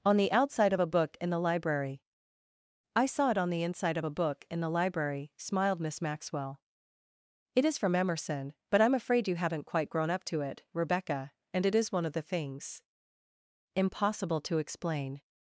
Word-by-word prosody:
"On 205 +1 +6
the 200 -1 +4
outside 225 -4 +5
of 190 - +3
a 180 - +5
book 160 -2 +1
in 175 +1 -2
the 170 -1 0
library." 150 -6 0 0.9
"I 235 +3 +6
saw 270 -2 +2
it 210 - 0
on 180 -1 +2
the 170 -1 -1
inside 170 -1 -1
of 160 - -2
a 155 - -2
book 150 -3 -2
in 170 - -4
the 165 -1 -1
library," 155 -5 -1
smiled 195 -2 0
Miss 155 -2 -4
Maxwell. 150 -3 -5 0.9
"It 255 +4 +6
is 315 -2 +2
from 185 -4 +2
Emerson, 155 -6 -1 0.2
but 200 - +6
I'm 230 +4 +7
afraid 240 -3 +2
you 180 - +2
haven't 165 -3 -2
quite 160 -3 -1
grown 160 +1 0
up 185 +1 -2
to 155 -3 -2
it, 140 -1 -7
Rebecca, 165 -5 -1 0.2
and 185 +1 +1
it 195 - +3
is 225 0 +3
one 175 -3 0
of 155 - -4
the 165 - -2
things 150 -5 -6 0.9
impossible 190 -3 +1
to 165 - -1
explain." 145 -3 -4
170 Hz, 190 wpm, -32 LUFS, 155-190 Hz, 0.9 s, I'm